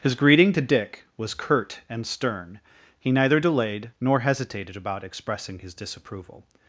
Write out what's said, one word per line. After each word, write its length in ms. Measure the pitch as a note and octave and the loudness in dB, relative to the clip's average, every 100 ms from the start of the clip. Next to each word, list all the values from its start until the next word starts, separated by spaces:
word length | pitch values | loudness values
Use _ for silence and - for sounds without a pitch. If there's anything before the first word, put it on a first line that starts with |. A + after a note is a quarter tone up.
His 140 | C#3 | 0
greeting 360 | B2 C#3+ D3+ G3 | 4 6 8 6
to 80 | E3+ | 4
Dick 440 | B2+ C3 G2+ - _ | 2 0 0 -12 _
was 200 | - A2 | -10 -10
curt 440 | - - C#3 G2+ - _ | -8 0 0 0 -16 _
and 200 | A2+ A2+ | -10 -8
stern. 520 | - B2+ G2+ F2 G2+ _ _ _ _ | -6 -4 -6 -12 -20 _ _ _ _
He 120 | C3 | 0
neither 280 | C3 C3+ D3+ | 2 4 4
delayed 520 | E3+ C#3+ A2 G#2 A#2 _ | 4 2 0 -4 -10 _
nor 200 | B2+ C3+ | 0 2
hesitated 580 | C3 C3+ B2+ G2+ F#2 F#2+ | 2 -2 -4 -8 -10 -8
about 260 | G2 G2 | -6 -8
expressing 540 | F#2+ - - G#2 - F#2 | -10 -12 -8 -8 -8 -14
his 160 | F#2+ | -14
disapproval. 680 | - G2+ - - G2 F2 - _ _ | -12 -14 -14 -14 -16 -14 -20 _ _